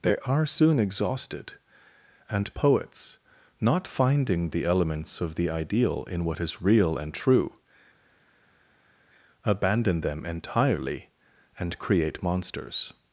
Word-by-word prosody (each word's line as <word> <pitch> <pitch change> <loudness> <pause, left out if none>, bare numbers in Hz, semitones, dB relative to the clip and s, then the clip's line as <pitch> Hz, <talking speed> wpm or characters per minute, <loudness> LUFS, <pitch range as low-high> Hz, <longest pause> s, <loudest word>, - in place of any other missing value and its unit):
They - - +3
are 145 +4 +2
soon 155 0 +5
exhausted: 105 +5 -2 0.7
and 100 +1 -2
poets, 145 -2 +1 0.4
not 180 +1 +2
finding 130 -11 +1
the 85 +2 -2
elements 80 -3 0
of 80 -2 -3
the 85 0 0
ideal 80 +10 0
in 85 -2 -4
what 80 0 -3
is 80 -2 -2
real 95 -4 +4
and 75 +1 -7
true, 130 -1 +2 1.9
abandon 100 -2 +2
them 75 0 -4
entirely 85 -1 -1 0.5
and 85 0 -4
create 85 -1 0
monsters. 90 0 -3
90 Hz, 115 wpm, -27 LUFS, 85-120 Hz, 1.9 s, soon